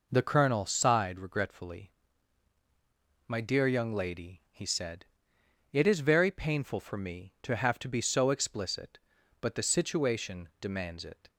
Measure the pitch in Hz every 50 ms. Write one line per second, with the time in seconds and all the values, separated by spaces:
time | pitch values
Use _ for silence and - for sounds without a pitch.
0 | _ _ - 127 123 - - 151 143 135 120 107 95 - - - - 131 120 113
1 | 101 92 92 92 95 90 - 104 98 - - - 92 90 85 92 104 - _ _
2 | _ _ _ _ _ _ _ _ _ _ _ _ _ _ _ _ _ _ _ _
3 | _ _ _ _ _ - 117 117 113 110 131 139 135 131 127 123 117 113 110 101
4 | 92 90 87 87 85 87 92 - _ _ _ - 104 - - - 92 85 85 92
5 | - _ _ _ _ _ _ _ _ _ _ _ _ _ - 139 151 202 214 160
6 | 135 147 151 165 180 196 - - - 156 151 147 127 - - 98 - - - 101
7 | 98 90 87 90 92 98 _ _ - - 123 101 131 123 120 - - 127 120 120
8 | - - - 139 131 135 139 - - - - 107 95 - - - - _ - -
9 | _ _ _ _ _ _ _ _ - 117 - - 104 - - 175 175 - - 170
10 | 143 127 117 110 - - 95 90 85 - _ _ - 101 98 95 90 87 85 80
11 | - 82 - _ _ - _